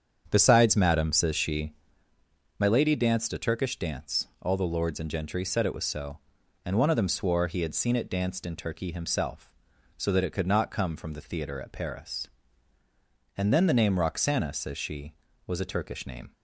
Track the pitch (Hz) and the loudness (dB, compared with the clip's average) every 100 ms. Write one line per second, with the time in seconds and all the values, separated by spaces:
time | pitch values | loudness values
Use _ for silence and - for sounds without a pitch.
0 | _ _ - 104 - 117 117 107 90 78 | _ _ 0 4 8 8 8 6 4 4
1 | 80 - 82 76 - 76 78 - _ _ | 2 2 0 -2 -2 -4 -4 -10 _ _
2 | _ _ _ _ _ _ 101 117 151 143 | _ _ _ _ _ _ 2 4 2 2
3 | 117 113 - 82 - 117 131 - 85 69 | 2 0 -2 -4 -2 0 -2 -2 -4 -6
4 | - - - _ 90 95 90 82 82 76 | -6 -6 -6 _ -2 0 0 0 0 -2
5 | 80 80 78 90 92 117 101 - - 80 | -6 -4 -4 -4 -2 -2 -2 -2 -6 -6
6 | 71 73 _ _ _ _ 92 98 151 139 | -8 -10 _ _ _ _ -2 2 2 2
7 | 92 - 95 87 87 90 80 - 120 123 | 0 0 2 2 2 0 -2 -2 -2 -2
8 | - 92 92 - 90 82 82 - 90 85 | -2 -2 -2 -4 -8 -6 -8 -6 -6 -6
9 | 82 - 76 71 - _ _ _ _ - | -4 -2 -4 -6 -20 _ _ _ _ -6
10 | - 92 90 101 90 104 - - 90 78 | 0 2 2 -2 2 2 2 -2 -2 -2
11 | 82 76 - 85 76 69 - - 80 - | -8 -10 -6 -6 -4 -6 -8 -6 -6 -6
12 | - - - _ _ _ _ _ _ _ | -10 -10 -10 _ _ _ _ _ _ _
13 | _ _ _ - 101 143 180 123 107 92 | _ _ _ -2 2 4 4 4 4 2
14 | 80 - - 143 76 - 73 71 - 76 | 0 0 -2 0 -2 -6 -8 -8 -6 -8
15 | 71 _ _ _ - 90 92 90 76 - | -10 _ _ _ -6 -4 -2 -4 -4 -10
16 | - 62 - _ | -10 -12 -14 _